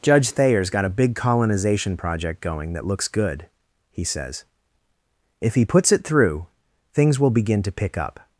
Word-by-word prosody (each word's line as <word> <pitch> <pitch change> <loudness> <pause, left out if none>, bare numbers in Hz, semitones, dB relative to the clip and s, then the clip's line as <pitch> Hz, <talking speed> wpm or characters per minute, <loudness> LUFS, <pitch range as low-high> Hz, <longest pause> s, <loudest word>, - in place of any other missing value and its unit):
"Judge 145 -6 +5
Thayer's 115 -9 +2
got 100 -1 0
a - - -1
big 120 +4 0
colonization 105 -5 0
project 85 -2 -5
going 80 -1 -7
that 85 - -8
looks 100 0 -2
good, 85 -7 -3 0.4
he - - -8
says. - - -5 1.0
If 115 0 -1
he 120 - +4
puts 180 - +4
it 205 - +4
through 85 - +1 0.5
things 145 -2 +3
will 140 -1 +4
begin 110 -3 +1
to 100 - -5
pick 95 - -6
up." - - -8
105 Hz, 170 wpm, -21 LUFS, 90-125 Hz, 1.0 s, Judge